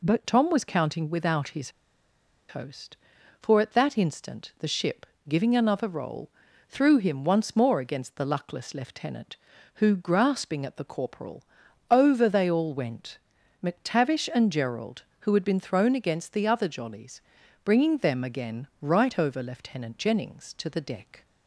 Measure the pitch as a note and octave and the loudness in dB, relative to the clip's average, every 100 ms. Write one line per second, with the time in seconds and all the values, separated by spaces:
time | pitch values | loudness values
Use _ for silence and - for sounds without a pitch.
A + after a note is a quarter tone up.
0 | E3+ A3+ - A#3 D#4+ D#4+ - F3+ D#3 E3 | 0 0 2 2 4 0 0 0 0 -2
1 | D3+ E3+ E3+ D#3+ C#3 D3+ C3 _ _ _ | -4 -2 0 -2 -4 -10 -12 _ _ _
2 | _ _ _ _ _ C3 C3+ - - - | _ _ _ _ _ -12 -12 -16 -20 -20
3 | _ _ - _ - G#3+ G#3+ A#3 C#4+ A3 | _ _ -20 _ 4 4 4 2 2 2
4 | E3+ - - A#2+ - _ D#3 - D#3 - | -2 -2 -14 -16 -18 _ -6 -2 -4 -6
5 | - _ D3+ D#3 A3+ A#3+ A3 G3+ A3 D#3+ | -16 _ -2 0 2 2 2 0 -4 -6
6 | A#2+ A#2 - _ _ _ _ - C#4 C#4+ | -8 -10 -14 _ _ _ _ 2 4 6
7 | F#3+ C3+ D3 G3+ - A3 C4 F3+ B2+ C#3 | 4 0 2 2 2 2 2 2 -2 -6
8 | B2+ - C#3 C#3+ - B2+ - C#3 B2+ - | -6 -6 -2 -2 -4 -12 -10 -12 -12 -10
9 | D3+ A#2+ - - _ - - - G#3+ G3 | -10 -10 -14 -20 _ -20 -20 0 2 2
10 | F3 F3+ C4 C4 - D3 C#3 - C#3+ - | 0 2 2 0 -6 -6 -6 -10 -10 -6
11 | B2+ - - - _ _ _ _ _ B3 | -8 -8 -14 -14 _ _ _ _ _ 6
12 | C#4+ B3+ A3+ G3 F3+ E3 D#3+ C#3 A#2+ A2+ | 6 4 4 4 2 0 0 -4 -6 -8
13 | - - _ _ _ _ F3 - - A#3 | -16 -20 _ _ _ _ -8 -6 -2 2
14 | B3 D#4 - A#3 A3 D3+ C3 A#2 A2+ - | 2 0 0 2 2 2 -2 -4 -12 -16
15 | _ _ - G3+ F#3 F#3+ - F#3 A3+ C4 | _ _ 0 2 2 -2 0 2 2 2
16 | F3+ D#3+ - G#3 G#3+ A#3 F#3+ C3+ A#2 G#2+ | -2 -4 -4 -2 0 0 -2 -6 -12 -12
17 | A2+ - _ _ _ _ - A3+ D#4 D#4 | -18 -20 _ _ _ _ 2 4 4 2
18 | E3 B2+ B2+ B2+ A#2 A2+ C#3 _ D3 F3+ | 0 0 -6 -6 -8 -8 -12 _ 0 2
19 | A#3+ - D3+ C3 B2 B2 - C3 A#2 A#2 | 2 0 -2 -2 -10 -12 -12 -10 -10 -4
20 | G#3 A3 - - - - D#3+ E3 C#3+ G#2+ | 0 0 -2 -14 -20 -12 -6 -6 -6 -12
21 | - - _ _ | -12 -20 _ _